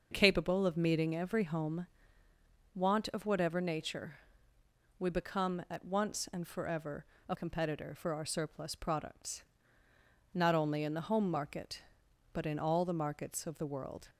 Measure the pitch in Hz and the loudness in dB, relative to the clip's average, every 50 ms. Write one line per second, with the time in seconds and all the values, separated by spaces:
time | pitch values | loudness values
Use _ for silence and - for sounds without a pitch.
0 | _ _ - - 208 196 185 175 156 - 180 196 196 185 156 175 165 165 165 160 | _ _ 4 6 6 8 8 6 2 2 2 4 2 2 2 4 4 4 4 4
1 | 160 160 160 165 180 180 - 226 202 151 160 165 156 156 160 175 180 - _ _ | 2 0 0 -2 -2 0 0 0 0 0 0 0 0 0 -2 -4 -6 -8 _ _
2 | - - _ - _ _ _ _ _ _ _ _ _ _ _ 185 180 190 202 220 | -20 -20 _ -20 _ _ _ _ _ _ _ _ _ _ _ 0 4 4 4 4
3 | 208 - - 208 - 214 208 185 175 165 160 180 180 175 160 160 - - - - | 2 0 -6 -4 0 0 2 4 2 2 2 0 0 0 -2 -2 -4 -4 -6 -6
4 | - 165 147 - - - - _ - _ _ _ _ _ _ _ _ _ _ _ | -8 -10 -12 -16 -20 -20 -20 _ -20 _ _ _ _ _ _ _ _ _ _ _
5 | 180 180 170 180 - - - 196 185 185 180 175 - _ 170 - - 180 185 202 | -2 0 0 0 -2 0 0 0 0 2 0 -4 -6 _ -10 -10 -6 -2 0 0
6 | 214 202 - - - - - 175 170 - - 185 160 156 170 156 151 151 143 151 | 0 0 -2 -6 -6 -4 -6 -6 -6 -6 -6 -4 -2 -2 -2 -4 -4 -6 -10 -10
7 | - - - - _ - 185 - 185 165 - 175 165 151 151 - 147 147 147 - | -12 -16 -20 -20 _ -6 -4 -4 -4 -4 -2 0 0 0 -2 -4 -6 -10 -10 -6
8 | - 175 156 151 156 - - 175 156 151 - - 151 151 - - - - 160 151 | -4 -4 -4 -2 -4 -4 -2 -2 -2 -4 -6 -10 -10 -10 -8 -6 -2 -2 -2 -2
9 | - - - - - - - - - _ _ _ _ _ _ _ _ _ _ _ | -2 -8 -14 -12 -10 -10 -10 -10 -12 _ _ _ _ _ _ _ _ _ _ _
10 | _ _ _ _ _ _ - 175 175 170 165 160 151 151 147 151 151 151 151 165 | _ _ _ _ _ _ 0 4 4 6 6 6 4 2 2 0 0 -2 -2 -4
11 | 160 - 220 220 208 185 160 147 147 - - 175 - _ - - - - - _ | -2 0 2 2 2 2 2 0 -2 -4 -8 -10 -8 _ -12 -14 -14 -20 -20 _
12 | _ _ _ _ _ _ _ 165 156 156 151 147 147 156 160 175 180 180 180 160 | _ _ _ _ _ _ _ -4 -2 -2 -2 0 2 2 4 4 4 2 0 0
13 | 151 147 147 - 143 - - - - 170 147 - 160 143 143 135 131 - - - | 0 -2 -2 -4 -8 -6 -6 -6 -6 -6 -4 -4 -4 -4 -4 -6 -6 -8 -10 -10
14 | - - _ | -12 -16 _